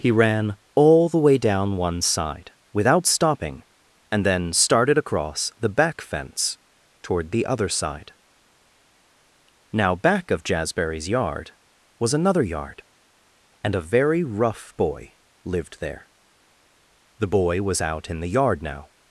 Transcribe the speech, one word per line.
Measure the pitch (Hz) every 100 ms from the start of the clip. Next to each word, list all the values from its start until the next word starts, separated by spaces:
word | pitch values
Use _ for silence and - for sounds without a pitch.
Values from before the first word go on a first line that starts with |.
He | 127
ran | 110 113 107 107 101 _
all | - 151 165 170
the | 165
way | 147 135
down | 110 98 98 98
one | 87 87
side | 85 - 78 71 - _ _
without | 104 104 170
stopping, | - - 160 143 78 67 - _ _ _ _
and | 107
then | 98 92 87
started | 82 - 120 127 151
across | - 95 76 - - _
the | 113
back | 95 160 -
fence | - 78 67 - - - _ _ _ _
toward | - 90 80
the | 110
other | - 123 98
side. | - 80 73 - - _ _ _ _ _ _ _ _ _ _ _ _ _ _ _
Now | 113 95
back | 90 165 196 -
of | 87
Jazbury's | - 87 80 - 80 80 82
yard | 123 95 73 - _ _ _ _ _
was | 117
another | 147 180 180
yard, | 104 78 69 - _ _ _ _ _ _ _ _
and | 107
a | 98 80
very | 117 143 170
rough | 156 101 117 - -
boy | - 87 69 60 _ _ _
lived | 90 90 76 -
there. | 78 65 - _ _ _ _ _ _ _ _ _ _ _
The | 101
boy | 98 87 90
was | 98 87
out | 80 78 -
in | 80
the | 87
yard | 113 135 76
now. | 78 69 - _ _